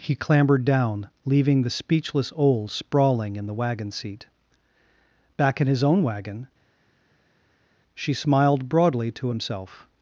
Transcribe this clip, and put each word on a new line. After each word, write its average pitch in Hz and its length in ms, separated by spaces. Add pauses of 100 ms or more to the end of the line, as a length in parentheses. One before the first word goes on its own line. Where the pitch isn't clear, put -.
He 143 120
clambered 143 500
down, 117 440 (160)
leaving 139 360
the 123 80
speechless - 680
Ole 131 320
sprawling 120 680
in 104 100
the 104 80
wagon 110 380
seat. 104 340 (1120)
Back 135 240
in 139 60
his 131 160
own 160 180
wagon, 107 460 (1500)
she - 200
smiled 139 540
broadly 127 440
to 127 180
himself. 110 580 (160)